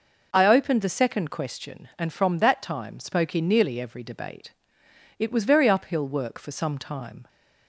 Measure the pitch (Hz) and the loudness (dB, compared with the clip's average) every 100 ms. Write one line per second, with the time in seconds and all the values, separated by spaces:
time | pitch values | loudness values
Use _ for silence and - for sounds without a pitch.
0 | _ _ _ 190 196 247 277 247 185 - | _ _ _ 4 6 6 4 0 0 0
1 | 247 214 160 - 135 - - - 123 - | 0 0 -4 -6 -8 -8 -14 -16 -20 -6
2 | 165 - 185 170 220 262 - 143 107 117 | -6 0 0 4 2 2 -4 -6 -6 -12
3 | - 175 165 165 165 226 170 120 123 123 | -4 -2 0 0 2 2 2 -2 -8 -10
4 | 117 117 50 50 - _ _ _ _ _ | -12 -10 -10 -12 -20 _ _ _ _ _
5 | _ _ 220 240 202 302 262 190 - 160 | _ _ -2 0 4 4 6 2 0 -4
6 | 139 143 120 - - - 156 143 - 143 | -2 -2 -4 -8 -12 -4 -4 -4 -6 -10
7 | 120 113 120 _ _ _ | -10 -14 -20 _ _ _